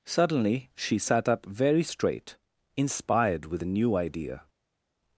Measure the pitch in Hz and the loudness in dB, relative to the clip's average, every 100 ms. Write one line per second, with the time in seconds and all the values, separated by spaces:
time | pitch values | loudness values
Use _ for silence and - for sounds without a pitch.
0 | - - 170 151 107 127 - - - 107 | -2 0 2 2 0 0 -6 -10 -2 -2
1 | - 120 123 117 - 101 139 156 165 - | 2 2 2 0 -2 0 2 4 0 -2
2 | 95 60 - - _ _ _ - 139 - | -2 -2 -10 -20 _ _ _ -4 -4 -4
3 | - 113 113 82 78 85 87 98 117 95 | 0 2 2 0 -4 -6 -2 0 2 2
4 | 85 82 69 67 _ _ _ _ _ _ | -2 -6 -8 -10 _ _ _ _ _ _
5 | _ | _